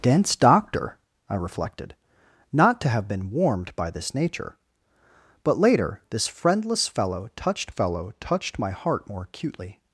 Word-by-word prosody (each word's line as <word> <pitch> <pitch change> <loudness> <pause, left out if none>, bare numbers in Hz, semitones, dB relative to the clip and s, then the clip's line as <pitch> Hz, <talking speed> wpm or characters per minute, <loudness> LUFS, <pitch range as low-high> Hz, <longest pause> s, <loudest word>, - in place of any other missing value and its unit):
Dense 160 +11 +5
doctor! - - +5 0.3
I - - -3
reflected, - - -7 0.6
not 240 +1 +6
to 145 - +1
have 115 -5 -1
been 95 -2 -5
warmed 105 - 0
by 85 -1 -4
this 90 +8 -6
nature. 165 +5 -3 0.9
But - - +2
later - - +4
this 115 -1 0
friendless 215 +6 +1
fellow 95 +2 -4
touched 190 +2 -3
fellow 90 +2 -3
touched 180 +2 -3
my 95 - -3
heart 100 - -3
more 95 -3 -9
acutely. 90 +1 -10
105 Hz, 145 wpm, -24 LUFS, -, 0.9 s, not